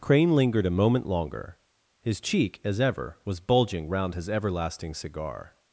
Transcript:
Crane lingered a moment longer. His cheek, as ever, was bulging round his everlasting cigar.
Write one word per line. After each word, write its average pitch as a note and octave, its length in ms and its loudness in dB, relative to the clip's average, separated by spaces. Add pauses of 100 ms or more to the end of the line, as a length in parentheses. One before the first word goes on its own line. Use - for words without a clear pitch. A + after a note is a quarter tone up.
Crane D#3 340 4
lingered A#2 300 4
a F2+ 60 2
moment A2 340 2
longer. D2+ 540 -6 (420)
His A2+ 180 -2
cheek, C#3+ 440 0
as G2+ 160 -2
ever, A2+ 460 -4
was F#2 160 -6
bulging G#2 480 2
round F#2 260 -2
his E2+ 140 -6
everlasting F2 640 -4
cigar. D2+ 640 -10 (180)